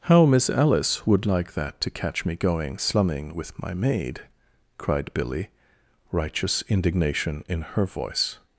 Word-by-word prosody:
"How 170 -1 +9
Miss 130 -3 +5
Alice 145 -5 +3
would 105 -1 +4
like 90 -2 0
that 70 -2 -5
to - - +1
catch - - -4
me 85 - -2
going 80 -7 -1
'slumming' 80 -7 0
with 80 -2 -9
my 95 -2 -6
maid!" 90 - -2 0.6
cried 70 -1 -2
Billy, 65 +1 -4 0.6
righteous - - 0
indignation 85 -5 0
in 85 -3 -3
her 95 +7 -1
voice. 95 - -2
90 Hz, 145 wpm, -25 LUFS, 75-105 Hz, 0.6 s, How